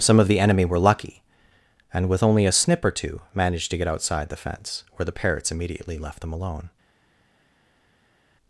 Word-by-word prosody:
Some 110 +1 +8
of 105 - +6
the 105 -1 +4
enemy 100 -2 +4
were 90 0 0
lucky; 105 +3 +2 0.7
and 90 +1 -1
with 95 +2 +1
only 110 -2 +5
a - - +3
snip 170 - +4
or 105 - +4
two 90 - -7
managed 90 -3 -1
to 90 - -3
get 90 0 -3
outside 80 -2 -2
the - - -9
fence, - - -9
where - - -5
the - - -5
parrots - - -2
immediately 85 0 -8
left 75 +1 -12
them 80 -2 -9
alone. 85 -1 -9
90 Hz, 185 wpm, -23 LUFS, 85-100 Hz, 0.7 s, Some